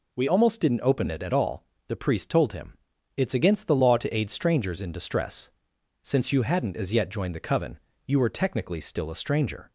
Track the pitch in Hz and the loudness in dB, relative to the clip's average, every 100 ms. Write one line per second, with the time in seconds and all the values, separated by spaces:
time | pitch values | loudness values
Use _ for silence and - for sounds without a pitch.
0 | _ - 135 190 233 - 151 120 123 135 | _ -4 2 4 4 2 0 2 2 2
1 | - 80 90 139 110 64 _ _ _ 113 | 0 -4 -2 -2 -2 -6 _ _ _ -4
2 | - 107 - 165 135 80 - - _ _ | 0 0 2 2 2 -2 -12 -20 _ _
3 | _ - 131 127 165 214 - 139 127 117 | _ -4 0 4 4 2 2 4 6 4
4 | - 113 104 - 170 165 95 82 92 80 | 2 -2 -2 0 2 2 0 -4 -6 -6
5 | - - 65 - - _ _ _ _ _ | -2 -2 -2 -6 -8 _ _ _ _ _
6 | - 135 - 139 113 175 113 - 92 113 | -2 0 2 0 0 -2 -2 -4 0 0
7 | 92 107 92 82 - 135 71 60 _ _ | 0 -4 -4 -6 -2 -2 -2 -12 _ _
8 | - 139 117 - 190 - - 85 - - | -2 0 2 0 -2 -2 -4 -4 -4 -4
9 | 78 82 - 147 117 - - | -4 -6 -2 0 0 -4 -14